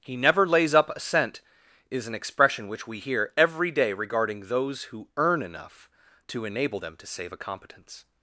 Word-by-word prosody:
"He 130 -1 -10
never 160 +9 +6
lays 165 -2 +4
up 155 0 +7
a - - -8
cent" - - 0 0.5
is 130 -3 -6
an 115 - -7
expression 125 0 +2
which 110 +3 -10
we 110 -2 -10
hear 130 +5 -2
every 165 +2 +4
day 125 -10 +1
regarding 110 0 -2
those 130 +6 -3
who 110 -2 -15
earn 170 +1 +2
enough 85 -7 -14 0.4
to 120 -3 -7
enable 110 0 -3
them 80 -4 -10
to - - -19
save - - -9
a - - -11
competence. - - -13
130 Hz, 190 wpm, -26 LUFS, 110-155 Hz, 0.5 s, up